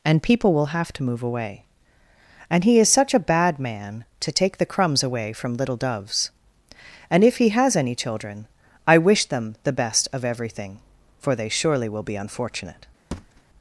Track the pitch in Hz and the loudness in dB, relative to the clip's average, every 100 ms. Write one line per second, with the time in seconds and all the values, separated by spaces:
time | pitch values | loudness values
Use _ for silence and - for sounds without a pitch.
0 | 151 156 - 240 208 151 147 170 165 - | 2 2 4 4 4 2 0 -4 -6 -6
1 | 131 120 123 120 110 98 _ _ _ _ | -6 -4 -4 -6 -8 -12 _ _ _ _
2 | _ _ _ - - 170 196 233 214 - | _ _ _ -20 -2 2 6 6 6 4
3 | 269 254 165 165 175 143 127 104 101 107 | 4 2 2 2 2 0 -8 -8 -12 -12
4 | - _ - - 190 - 170 - 180 135 | -16 _ -4 0 0 0 -4 0 0 0
5 | 131 123 107 110 127 120 135 117 131 110 | -2 -4 -6 -8 -8 -4 -4 -4 -4 -6
6 | 101 - - _ _ _ _ - - - | -6 -6 -6 _ _ _ _ -20 -20 -20
7 | - 170 226 - 233 220 269 185 127 120 | 0 4 6 6 2 4 2 2 -2 -4
8 | 127 110 104 101 107 _ _ _ - 165 | -6 -6 -10 -14 -18 _ _ _ 4 6
9 | 170 208 - 131 110 110 143 135 117 - | 6 2 0 -4 -6 -6 -4 -2 -2 -2
10 | - 135 123 120 117 - 101 101 _ _ | -4 -6 -6 -6 -8 -8 -12 -14 _ _
11 | _ _ - 120 110 - 165 143 113 107 | _ _ -4 -2 -2 -2 0 0 -2 -6
12 | 113 104 101 - 120 - 90 - - _ | -6 -8 -8 -6 -8 -8 -12 -18 -20 _
13 | _ - - _ _ _ | _ -16 -16 _ _ _